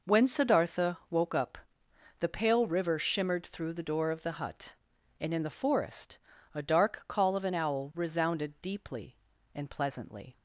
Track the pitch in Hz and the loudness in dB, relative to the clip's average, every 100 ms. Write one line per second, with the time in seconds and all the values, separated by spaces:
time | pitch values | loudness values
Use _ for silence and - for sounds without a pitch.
0 | - 208 254 - 247 180 170 - 175 175 | 4 4 4 2 6 6 4 0 0 -2
1 | _ 165 170 156 123 - - _ _ _ | _ 0 2 0 -2 -8 -20 _ _ _
2 | - _ 170 - 220 233 226 175 175 156 | -20 _ -4 0 2 4 4 2 2 0
3 | - - 185 180 175 - 165 170 165 156 | 0 0 0 0 -4 -6 -6 -4 -2 0
4 | 160 160 170 156 127 - - - _ _ | 0 -2 -6 -6 -8 -8 -16 -18 _ _
5 | _ _ 156 165 156 - 269 262 101 - | _ _ -2 0 -2 -2 0 0 0 -10
6 | - - _ - _ 151 143 160 214 - | -16 -20 _ -20 _ -8 2 4 4 0
7 | - - 190 190 190 175 156 139 139 165 | -6 2 2 2 -2 -2 0 -2 -4 -4
8 | 170 165 165 165 147 147 185 202 - 120 | -2 2 0 0 -4 -6 -8 -8 -8 -10
9 | 127 _ _ _ _ - 143 - 143 127 | -10 _ _ _ _ -10 -8 -4 -4 -4
10 | - 104 123 - | -10 -12 -14 -18